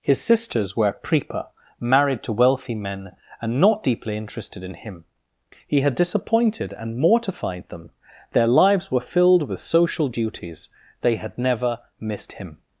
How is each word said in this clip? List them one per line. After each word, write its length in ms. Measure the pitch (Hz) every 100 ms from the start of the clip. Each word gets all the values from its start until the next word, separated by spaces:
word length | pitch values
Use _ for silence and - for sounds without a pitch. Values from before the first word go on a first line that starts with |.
His 180 | - 135
sisters 560 | - 226 - 117 101
were 180 | - 104
prepa 560 | - - 160 - - - _ _ _
married 440 | 120 135 143 123
to 100 | -
wealthy 400 | 107 123 135 -
men 380 | 110 101 98 95 _ _ -
and 220 | 113 123
not 220 | 190 214
deeply 340 | - 110 110 107
interested 460 | 107 - - 92
in 100 | 92
him. 320 | 87 113 90 _ _ _ _ _ - _
He 140 | 143
had 120 | 139
disappointed 800 | 120 175 185 - 226 233 - 98
and 240 | 98 113 117
mortified 720 | 160 233 - - 104 90 -
them; 220 | 85 82 _ _ - _
their 160 | 123 117
lives 420 | 131 190 202 -
were 180 | 127 -
filled 400 | 180 180 180 131
with 120 | 95
social 500 | - 170 170 - 143
duties; 600 | 117 110 - 87 80 - _ _ _
they 160 | 123 107
had 200 | 104 -
never 440 | 127 117 120 117 _ _
missed 340 | 107 104 -
him. 240 | - 90 76 _ _